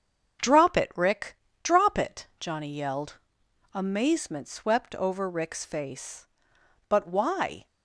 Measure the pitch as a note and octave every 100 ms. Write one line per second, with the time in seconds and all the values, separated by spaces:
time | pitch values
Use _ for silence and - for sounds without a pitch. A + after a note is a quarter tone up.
0 | _ _ _ _ A#3 D4 E4+ - - -
1 | F3+ G#3+ - - _ _ - F4+ G#4 G4+
2 | C#3 - - _ - D#3 D3 D3 C#3+ C3+
3 | D3 - _ _ _ _ _ G3 F#3+ G3+
4 | C4+ E4 - D3+ B2 - D#3+ A#3+ - -
5 | F#3 F#3 F#3+ E3+ E3 - - D#3+ C#3 C3
6 | - - _ _ _ _ _ _ _ G#3
7 | E3+ F#3 B3+ F#4 C#3+ A#2 _ _